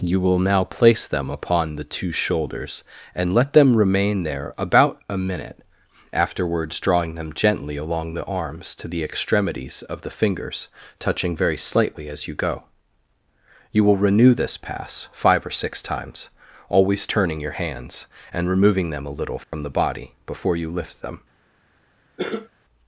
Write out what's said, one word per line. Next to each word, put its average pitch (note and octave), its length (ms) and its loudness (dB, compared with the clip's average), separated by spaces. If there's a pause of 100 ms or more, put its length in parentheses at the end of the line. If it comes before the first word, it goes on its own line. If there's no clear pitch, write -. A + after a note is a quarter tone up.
You F2+ 160 2
will F#2 200 4
now F#2+ 240 2
place - 440 4
them C#2 220 -2
upon D#2+ 460 -2
the D2 80 -6
two - 280 -4
shoulders, - 720 -4 (300)
and F2+ 220 0
let C#3 180 2
them C#3 220 8
remain G2+ 480 2
there C#2+ 340 -4
about B2 500 2
a G2 100 -4
minute; F#2 440 -6 (500)
afterwards E2 680 0
drawing F2 340 2
them D#2+ 200 -8
gently D2+ 440 0
along D#2+ 380 -4
the - 100 -4
arms F2 500 -4
to - 120 -8
the E2 160 -2
extremities D#2+ 800 -2
of - 180 -10
the - 80 -10
fingers, - 600 -2 (280)
touching F2 400 -2
very E2 200 0
slightly - 500 0
as D2 200 -8
you D#2 60 -8
go. D#2 300 -4 (1080)
You G#2+ 120 4
will G2+ 140 6
renew G#2 360 6
this - 240 -2
pass - 540 -6
five F#2 340 2
or - 60 -6
six - 320 -2
times, - 460 -6 (380)
always G2 380 4
turning E2+ 340 0
your D2+ 180 -8
hands, C2+ 500 -6 (260)
and F2 160 -2
removing F#2 440 4
them C#2+ 140 -6
a C#2+ 80 -8
little D2 240 -6
from D2+ 260 -8
the C#2+ 60 -6
body C2 440 -2 (120)
before F2 300 -4
you E2 140 -4
lift E2+ 320 -8
them. - 180 -10 (1700)